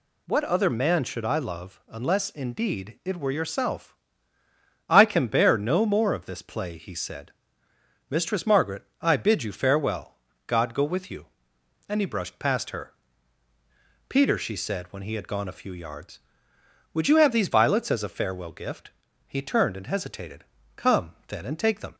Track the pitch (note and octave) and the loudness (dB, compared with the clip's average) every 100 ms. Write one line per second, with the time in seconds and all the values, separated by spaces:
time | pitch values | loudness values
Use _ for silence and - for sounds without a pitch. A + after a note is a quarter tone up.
0 | _ _ - B3 D4+ F3+ F#3+ A#2 C#3+ F3 | _ _ -2 -2 0 2 2 2 2 2
1 | C3 - G#2+ D3+ A#2 E2+ F#2 _ _ A2+ | 0 -4 -2 -2 -2 -6 -10 _ _ -6
2 | B2+ G3 - D3+ B2+ A#2+ A3+ G#2+ F#2+ - | -2 -2 -2 -6 -6 -4 -4 -4 -6 -10
3 | F#3 F3+ C3+ C#3+ D#3+ - B3 G2+ - _ | -8 -4 -4 -4 -4 -2 -2 -4 -10 _
4 | _ _ _ _ _ _ _ _ - F3 | _ _ _ _ _ _ _ _ 6 8
5 | G#3+ - A#2 C3+ G3 A2+ G#2 E3 A3 G3+ | 8 4 2 4 4 4 2 2 2 2
6 | A3 G2+ - - - A2+ F2+ E2 - F2 | 0 -2 -4 -10 -8 -6 -6 -8 -10 -10
7 | - D2 C#2+ _ _ _ _ _ _ _ | -8 -10 -12 _ _ _ _ _ _ _
8 | _ D3+ - G3 G#3+ G3+ G2 G2 _ _ | _ -4 -2 -2 4 4 4 -4 _ _
9 | E3+ C#3 G3 G#3+ A2+ - C3 D3+ C3+ F2 | 0 2 4 2 0 0 2 4 2 -2
10 | D2+ _ _ _ - A#2 A#2+ A#2 D3 F#3 | -8 _ _ _ -2 0 2 0 0 -2
11 | F#3 D#2+ - _ _ _ _ _ - G#3 | -6 -12 -12 _ _ _ _ _ -6 -2
12 | F#3 G2 F2+ _ C#3+ B2+ - F2 - _ | 0 -2 -4 _ -2 -2 -4 -10 -10 _
13 | _ _ _ _ _ _ _ _ _ _ | _ _ _ _ _ _ _ _ _ _
14 | _ C4+ B3 G2+ - G2+ - F#2+ F2 G2 | _ 2 4 2 -2 -6 -4 -6 -6 -10
15 | G2 A2 G2 G2+ F#2+ - G2 F2+ E2 C#2+ | -6 -6 -4 -4 -4 -8 -10 -10 -10 -10
16 | C#2 - _ _ _ _ _ _ _ E3 | -14 -20 _ _ _ _ _ _ _ -2
17 | D#3+ D#4 D4 A3+ G3 A2 A#2 G#3 - A2+ | 4 6 6 4 2 4 4 2 0 -2
18 | G2+ - G2+ F#2 E2+ D#2 F#2 D3+ - _ | -2 -4 -4 -4 -10 -8 -10 -10 -16 _
19 | _ _ _ C3+ C3+ A#3+ C#3+ F#2+ F#2+ F#3+ | _ _ _ -8 -2 0 0 -2 -6 -6
20 | - - E2+ C#2+ - _ _ - B3+ G3+ | -6 -10 -12 -12 -20 _ _ -2 2 2
21 | D#2+ - - F#2 G2 D#3+ A3 G#3+ E2 | 0 -18 -10 -8 -6 -2 -2 -2 -10